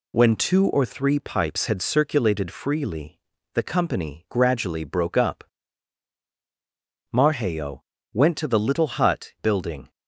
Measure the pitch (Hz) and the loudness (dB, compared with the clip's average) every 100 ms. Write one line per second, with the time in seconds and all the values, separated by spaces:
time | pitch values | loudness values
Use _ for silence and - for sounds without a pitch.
0 | _ 113 120 110 - 190 190 143 127 - | _ 4 4 4 2 2 2 0 -2 -2
1 | 139 143 - - 82 - - 98 - 151 | 0 0 -2 -2 -2 -2 -4 -4 0 0
2 | 151 147 113 101 87 - 139 156 127 80 | 2 2 2 0 -4 -4 -4 -4 -4 -6
3 | 73 _ _ _ _ - - 180 170 104 | -10 _ _ _ _ -4 -2 -2 0 -2
4 | 78 76 _ 120 127 123 95 80 76 90 | -4 -8 _ 0 2 2 -2 -4 -2 -2
5 | 85 123 110 - - _ _ _ _ _ | 0 0 0 -4 -20 _ _ _ _ _
6 | _ _ _ _ _ _ _ _ _ _ | _ _ _ _ _ _ _ _ _ _
7 | _ 117 147 135 104 80 71 67 _ _ | _ 2 2 2 -4 -4 -6 -8 _ _
8 | _ 101 156 156 147 113 110 139 156 - | _ 2 2 2 0 0 2 0 0 2
9 | 113 76 - _ 110 101 85 73 - _ | 0 0 -8 _ 0 0 -2 -8 -12 _